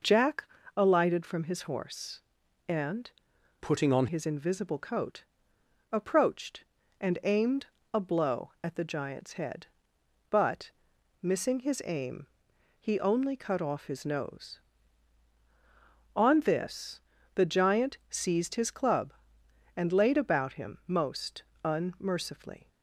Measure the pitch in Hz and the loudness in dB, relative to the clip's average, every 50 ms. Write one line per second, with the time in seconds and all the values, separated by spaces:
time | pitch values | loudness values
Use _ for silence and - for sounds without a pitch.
0 | - - 208 220 254 294 - - - _ - - _ - _ - 196 190 185 170 | 4 6 6 6 6 2 0 -4 -12 _ -20 -20 _ -8 _ 2 4 6 6 6
1 | 175 175 170 175 170 - - 165 160 151 180 - - - 139 107 - - - - | 6 4 2 0 -2 -4 -6 -6 -4 -4 -6 -6 -6 -6 -6 -6 -6 -10 -12 -14
2 | - - - - _ _ _ _ _ _ _ _ _ - 175 156 143 143 190 233 | -12 -14 -14 -18 _ _ _ _ _ _ _ _ _ -4 -2 -2 -2 -2 -4 -8
3 | 247 - _ _ _ _ _ _ _ _ _ _ - - 151 - 160 143 127 131 | -10 -12 _ _ _ _ _ _ _ _ _ _ -2 -2 0 2 4 4 4 4
4 | 131 123 170 160 - 160 151 143 143 175 190 180 208 - 160 135 - - 240 208 | 2 2 -2 -4 -4 -4 -6 -2 -2 -4 -2 -2 -4 -6 -6 -8 -6 -6 -4 -4
5 | 139 120 _ - _ _ _ _ _ _ _ _ _ _ _ _ _ _ - 214 | -4 -4 _ -16 _ _ _ _ _ _ _ _ _ _ _ _ _ _ -6 -4
6 | _ - - 311 254 160 - - - - - - _ _ _ _ _ _ _ _ | _ 2 4 4 4 4 2 -4 -14 -14 -16 -18 _ _ _ _ _ _ _ _
7 | - 185 180 - - 196 208 208 220 240 269 277 - _ _ _ _ _ - 220 | -2 -2 -2 0 0 0 2 2 2 2 0 -2 -4 _ _ _ _ _ -4 -4
8 | 185 - - 170 156 135 120 - - - _ _ - 170 - - 170 156 - 151 | -2 0 0 2 2 2 0 -2 -6 -14 _ _ -8 -6 -4 -6 -6 -4 -4 -6
9 | 139 139 135 - - - - - 160 120 - - - _ _ _ _ _ _ _ | -6 -6 -8 -12 -14 -14 -8 -8 -6 -6 -8 -10 -14 _ _ _ _ _ _ _
10 | _ _ _ _ _ _ - 214 180 120 - _ - - _ _ _ _ _ _ | _ _ _ _ _ _ 2 4 4 2 0 _ -12 -20 _ _ _ _ _ _
11 | _ _ _ _ - 175 190 185 - 254 254 262 247 285 269 - - - 170 143 | _ _ _ _ -2 0 0 0 0 -2 -2 0 -2 -4 -4 -4 -4 -6 -4 -4
12 | 131 127 - - 143 _ _ _ _ _ _ _ _ _ _ _ _ - 214 - | -4 -6 -8 -12 -14 _ _ _ _ _ _ _ _ _ _ _ _ -2 -2 0
13 | - 196 214 254 269 277 269 - - - 196 175 170 143 143 143 - - 143 - | 2 2 2 2 0 -2 -4 -6 -4 -4 -2 -2 0 -4 -4 -6 -6 -8 -8 -6
14 | - 147 147 143 113 - - - - - - - _ _ _ _ _ _ _ _ | -4 -2 -2 -2 -4 -6 -10 -14 -18 -18 -20 -20 _ _ _ _ _ _ _ _
15 | _ _ _ _ _ _ _ _ _ _ _ _ _ _ _ _ - _ _ _ | _ _ _ _ _ _ _ _ _ _ _ _ _ _ _ _ -20 _ _ _
16 | _ _ _ 202 214 254 302 311 294 - 165 127 - - - - - - - - | _ _ _ 4 6 6 6 6 4 4 2 2 0 -6 -10 -14 -14 -14 -16 -18
17 | _ _ _ _ _ _ _ - 190 160 - 185 185 190 202 220 254 277 - _ | _ _ _ _ _ _ _ 0 0 2 4 4 4 4 4 4 2 0 -4 _
18 | _ _ - - - 185 170 170 170 - - - 233 - - - - 247 190 131 | _ _ -8 -4 -2 0 0 0 0 -2 -4 -4 -4 -4 -4 -2 0 2 2 2
19 | 104 139 - _ _ _ _ _ _ _ _ _ _ _ _ - 175 170 180 190 | 0 -4 -12 _ _ _ _ _ _ _ _ _ _ _ _ -2 0 2 4 6
20 | 208 247 277 302 240 - 165 139 135 135 - - 117 104 - - _ - 180 175 | 6 6 4 2 2 2 0 0 0 -4 -6 -10 -12 -12 -12 -14 _ -2 0 0
21 | 151 127 135 - - - _ - - _ _ _ - 160 156 156 175 185 175 _ | 0 0 -4 -8 -12 -12 _ -16 -20 _ _ _ -2 -2 -2 0 -2 -4 -6 _
22 | 190 190 180 165 - - - _ - - 50 50 - _ _ _ | -4 -4 -4 -4 -4 -8 -12 _ -14 -16 -16 -16 -18 _ _ _